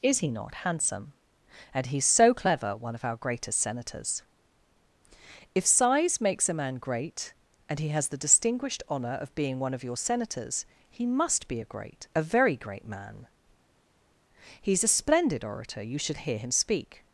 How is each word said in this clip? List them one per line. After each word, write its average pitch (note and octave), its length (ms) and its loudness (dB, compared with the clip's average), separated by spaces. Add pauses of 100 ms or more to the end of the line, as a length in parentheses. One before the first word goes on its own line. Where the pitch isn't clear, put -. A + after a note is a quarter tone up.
is C4 180 4
he D#3+ 100 0
not A2 340 -6
handsome! D3+ 500 -4 (640)
and C3 120 -2
he's C3+ 180 -2
so A#3 280 8
clever C3 420 0
one A#2 200 -8
of A#2 100 -10
our A#2 100 0
greatest - 440 -4
senators." - 640 -4 (1300)
"If F#3 120 0
size C#4 540 4
makes G3 300 0
a E3+ 60 0
man C3 220 -4
great, B2 560 -6 (360)
and D3 100 -4
he D#3 100 -2
has D3 200 0
the C#3 100 -4
distinguished A#3+ 720 2
honour C3 260 -2
of - 200 -10
being C3+ 240 -2
one C3 140 -2
of B2+ 100 -8
your B2 140 -6
senators, - 680 -4 (240)
he - 160 -4
must C4+ 420 0
be A#2 120 -4
a A2 60 -6
great - 500 -12
a D#3+ 80 2
very G3 340 4
great G2+ 300 -12
man. G#2+ 400 -12 (1400)
"He's G3 220 2
a A3 120 4
splendid D4+ 480 2
orator; G#2+ 380 -8
you A#2 160 -6
should D3+ 200 -4
hear A#2+ 200 -4
him A#2+ 140 -6
speak." - 640 -2